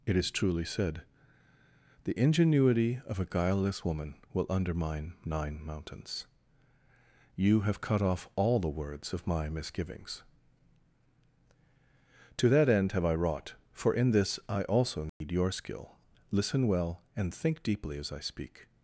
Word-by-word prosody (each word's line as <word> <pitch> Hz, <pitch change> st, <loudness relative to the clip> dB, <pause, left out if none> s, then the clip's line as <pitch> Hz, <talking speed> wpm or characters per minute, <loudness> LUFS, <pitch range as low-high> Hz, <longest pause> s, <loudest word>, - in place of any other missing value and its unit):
"It 100 Hz, -7 st, +2 dB
is 90 Hz, -, +2 dB
truly 85 Hz, -4 st, 0 dB
said: -, -, -3 dB, 1.0 s
'The -, -, -3 dB
ingenuity 130 Hz, -5 st, +5 dB
of 105 Hz, -, -6 dB
a 95 Hz, -, 0 dB
guileless 95 Hz, +3 st, 0 dB
woman 75 Hz, -4 st, -4 dB, 0.2 s
will -, -, 0 dB
undermine 85 Hz, -3 st, -2 dB
nine 75 Hz, -1 st, -5 dB
mountains.' 75 Hz, -1 st, -9 dB, 1.1 s
You 105 Hz, +3 st, +5 dB
have 105 Hz, 0 st, -1 dB
cut 105 Hz, -2 st, +1 dB
off 90 Hz, -2 st, 0 dB
all 115 Hz, +5 st, +4 dB
the 80 Hz, -6 st, -3 dB
words 75 Hz, +1 st, -7 dB
of 90 Hz, -1 st, -6 dB
my 80 Hz, -4 st, -1 dB
misgivings." 80 Hz, -1 st, -7 dB, 2.1 s
"To 120 Hz, -, +5 dB
that 145 Hz, +1 st, +7 dB
end 100 Hz, -3 st, +4 dB
have 90 Hz, -3 st, +1 dB
I 85 Hz, -, +3 dB
wrought, 80 Hz, -3 st, -2 dB, 0.2 s
for -, -, +2 dB
in 125 Hz, +2 st, +4 dB
this 100 Hz, -3 st, +3 dB
I 100 Hz, -1 st, -1 dB
also 115 Hz, -5 st, +1 dB
need 75 Hz, 0 st, -10 dB
your 90 Hz, +1 st, +2 dB
skill. -, -, -8 dB, 0.3 s
Listen 110 Hz, +5 st, +2 dB
well 85 Hz, -2 st, -1 dB
and 90 Hz, -5 st, -2 dB
think 160 Hz, 0 st, -1 dB
deeply 100 Hz, -10 st, -3 dB
as 75 Hz, -, -6 dB
I -, -, -9 dB
speak. -, -, -9 dB
95 Hz, 145 wpm, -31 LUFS, 80-110 Hz, 2.1 s, that